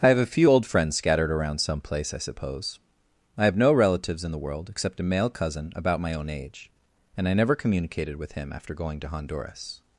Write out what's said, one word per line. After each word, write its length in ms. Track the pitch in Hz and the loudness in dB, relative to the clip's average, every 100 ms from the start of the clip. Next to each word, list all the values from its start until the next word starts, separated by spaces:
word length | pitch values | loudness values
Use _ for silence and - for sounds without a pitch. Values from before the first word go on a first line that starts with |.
"I 40 | 131 | 6
have 100 | 127 | 4
a 80 | |
few 240 | 120 - 165 | 2 6 8
old 180 | 131 110 | 8 6
friends 300 | 92 78 - | 2 2 0
scattered 340 | 82 80 78 | 2 2 2
around 300 | 78 76 76 | 0 -2 -2
some 220 | - 76 | -2 -4
place, 320 | - 73 73 | -4 -6 -6
I 60 | - | -8
suppose. 600 | - - 82 67 - - _ _ _ _ _ - | -10 -8 -8 -8 -10 -12 _ _ _ _ _ 0
I 60 | 104 | 2
have 120 | 95 | 4
no 160 | 131 | 4
relatives 500 | 143 101 90 - 82 | 6 6 4 -2 -6
in 80 | 87 | -4
the 60 | 78 | -6
world 320 | 71 73 90 | -6 -6 -8
except 300 | - 98 - | -6 -6 -2
a 20 | |
male 260 | 90 92 120 | 0 2 0
cousin 440 | - 82 76 78 85 | -2 -4 -4 -10 -4
about 240 | 87 85 | -2 0
my 140 | 85 | -2
own 160 | 78 76 | -4 -6
age, 420 | 73 69 - - _ _ _ _ - | -8 -10 -16 -20 _ _ _ _ -4
and 100 | 92 | 0
I 60 | |
never 220 | 95 113 147 | 2 2 2
communicated 600 | 117 95 85 - 76 73 | 2 0 -2 -4 -6 -6
with 160 | 76 | -8
him 220 | - 71 | -8 -8
after 200 | 71 - | -10 -12
going 280 | 78 80 76 | -8 -6 -6
to 80 | 73 | -8
Honduras. 720 | 78 73 76 58 - - - _ | -8 -6 -8 -10 -12 -16 -16 _